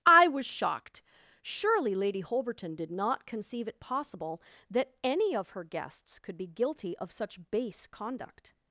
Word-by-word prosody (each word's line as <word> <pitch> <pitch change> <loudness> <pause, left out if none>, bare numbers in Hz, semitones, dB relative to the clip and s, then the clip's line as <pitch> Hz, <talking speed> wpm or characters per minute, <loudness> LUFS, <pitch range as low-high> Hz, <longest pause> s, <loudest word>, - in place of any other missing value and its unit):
I 340 0 +14
was 275 -5 -1
shocked; - - -2 0.4
surely 410 - +3
Lady 195 0 +1
Holberton 235 -6 -3
did 165 0 -6
not 205 +9 0
conceive 235 0 -3
it - - -8
possible 190 - -3 0.3
that 260 +2 +1
any 370 +11 +3
of 195 - -2
her 185 - -8
guests 165 -1 -7
could 195 -5 -11
be 185 +1 -6
guilty 230 - -2
of 175 - -8
such 210 -2 -5
base 215 -3 -2
conduct? 230 +4 -9
225 Hz, 160 wpm, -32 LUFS, 185-265 Hz, 0.4 s, I